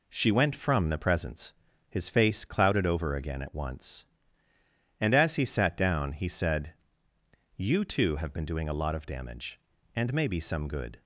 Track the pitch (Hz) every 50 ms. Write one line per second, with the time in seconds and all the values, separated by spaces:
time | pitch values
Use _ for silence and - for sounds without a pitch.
0 | _ _ - - - 113 101 117 143 151 139 - - - 139 113 87 78 78 76
1 | - 92 87 82 - 65 - - - - _ _ _ _ _ _ _ _ - 95
2 | - - - 120 110 107 104 - - - - - 98 95 101 101 90 87 87 82
3 | 85 76 71 71 67 73 67 67 67 67 - 76 73 65 65 - - - - -
4 | - _ _ _ _ _ _ _ _ _ _ _ _ _ _ _ _ _ _ _
5 | 110 110 120 139 160 156 - - 135 - - 110 101 85 - - 95 92 87 76
6 | 71 69 73 76 95 87 - - 92 82 78 76 73 78 - _ _ _ _ _
7 | _ _ _ _ _ _ _ _ _ _ _ - 90 104 147 202 208 - - -
8 | 117 85 76 73 80 73 - 85 80 76 82 80 80 76 73 76 78 78 78 80
9 | - - 71 64 64 62 60 58 - - - _ _ _ _ _ _ _ _ 113
10 | 120 120 131 156 156 123 95 82 - - 82 78 76 71 73 71 62 57 58 -
11 | _